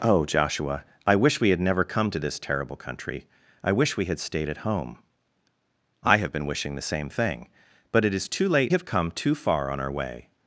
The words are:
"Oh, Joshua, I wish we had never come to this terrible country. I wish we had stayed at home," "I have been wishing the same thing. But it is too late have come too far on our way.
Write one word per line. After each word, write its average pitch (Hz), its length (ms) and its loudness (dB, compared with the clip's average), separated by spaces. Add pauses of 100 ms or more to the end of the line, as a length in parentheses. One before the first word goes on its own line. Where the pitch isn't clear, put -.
"Oh, 98 220 6
Joshua, 73 580 0 (220)
I 101 100 6
wish 127 260 2
we 107 100 4
had 87 80 4
never 92 240 2
come 107 260 -2
to 92 100 -4
this 73 200 -4
terrible 69 360 -4
country. - 520 -10 (360)
I 90 80 2
wish 123 260 2
we 98 80 0
had 87 140 -2
stayed 78 300 -4
at - 160 -8
home," 87 320 -4 (1040)
"I 101 160 6
have 90 140 0
been 76 160 -4
wishing 71 280 -4
the 69 60 -6
same 76 260 -4
thing. 73 420 -4 (420)
But 113 120 4
it 101 120 2
is 95 120 -4
too 190 220 -2
late 143 240 2
have 180 160 0
come 85 260 0
too 143 240 0
far 73 340 0
on 69 120 -4
our 69 100 -4
way. 65 380 -8 (180)